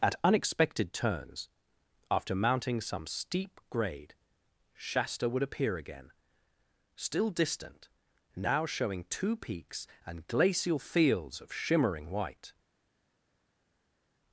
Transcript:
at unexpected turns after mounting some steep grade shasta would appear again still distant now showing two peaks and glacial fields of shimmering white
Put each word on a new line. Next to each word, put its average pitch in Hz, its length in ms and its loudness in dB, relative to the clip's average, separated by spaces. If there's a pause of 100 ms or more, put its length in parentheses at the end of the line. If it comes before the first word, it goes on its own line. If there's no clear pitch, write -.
at 101 200 4
unexpected - 680 2
turns 78 540 -2 (600)
after 95 240 0
mounting 120 480 2
some 82 240 -6
steep - 640 -6
grade 82 460 -4 (580)
shasta - 560 -2
would 127 140 0
appear 123 340 0
again 71 320 -12 (880)
still 214 340 -2
distant - 580 -2 (460)
now 131 320 0
showing 98 440 -2
two 220 260 0
peaks - 520 -8 (180)
and 85 240 -10
glacial 165 500 2
fields 107 640 2
of - 120 -14
shimmering 92 580 2
white 92 420 -4 (1800)